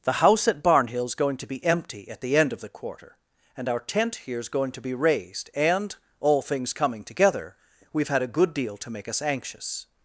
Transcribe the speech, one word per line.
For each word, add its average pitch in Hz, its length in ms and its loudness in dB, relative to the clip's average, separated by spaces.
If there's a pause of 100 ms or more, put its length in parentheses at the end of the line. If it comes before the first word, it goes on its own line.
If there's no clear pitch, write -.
The 127 100 0
house 196 340 6
at 147 160 -2
Barnhill's 123 500 2
going 143 240 -2
to - 80 -12
be 131 200 -10
empty 165 440 -2
at 110 140 -10
the 127 140 2
end 147 160 4
of 107 80 -8
the 107 100 -10
quarter, - 480 -12 (380)
and 127 120 -4
our 120 120 0
tent 226 440 -4
here's 120 240 -6
going 135 240 -2
to 123 80 -14
be 127 140 -6
raised, 123 600 0
and, 180 400 0 (260)
all 143 200 4
things 127 320 -4
coming 120 320 -2
together, 123 520 0 (360)
we've 151 160 0
had 135 140 2
a 127 40 0
good 151 280 2
deal 110 240 -4
to - 120 -12
make 107 180 -10
us 110 120 -4
anxious. - 680 -6 (180)